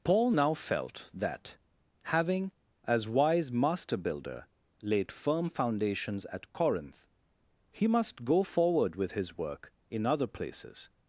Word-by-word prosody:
Paul 220 +8 +5
now 150 -6 +4
felt 155 - -4
that, - - -5 0.5
having" 185 +4 +1 0.3
as 115 -2 +2
wise 145 +4 +3
master 145 +9 +1
builder" 70 -8 -6 0.4
laid 105 -2 0
firm 165 +3 0
foundations 105 -6 -1
at - - -11
Corinth, 70 -2 -1 0.6
he 215 - +1
must 225 - +1
go 165 +10 +5
forward 170 - +2
with 95 -2 -2
his 90 -5 -4
work - - -7 0.2
in 110 -1 -3
other 140 0 +2
places. - - -6
140 Hz, 130 wpm, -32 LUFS, 105-170 Hz, 0.6 s, Paul